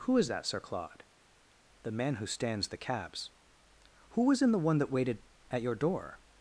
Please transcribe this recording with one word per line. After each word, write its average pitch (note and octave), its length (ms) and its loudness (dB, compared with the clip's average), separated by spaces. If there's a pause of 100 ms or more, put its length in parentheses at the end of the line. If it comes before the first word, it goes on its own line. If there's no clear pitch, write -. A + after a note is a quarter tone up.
"Who B3+ 120 4
is G3+ 120 4
that, F#2+ 160 -4
Sir G#2 140 -4
Claude?" - 440 -8 (800)
"The A#2 80 -6
man B2 240 -2
who G#2 100 -4
stands A2 440 -4
the - 80 -10
cabs. - 540 -6 (800)
Who A#3 120 2
was C4 180 4
in B3+ 100 6
the G#3+ 80 4
one D#3 180 4
that C#3+ 140 2
waited B2+ 320 0 (260)
at B2 120 -2
your A#2 140 0
door?" C#3 460 -2 (200)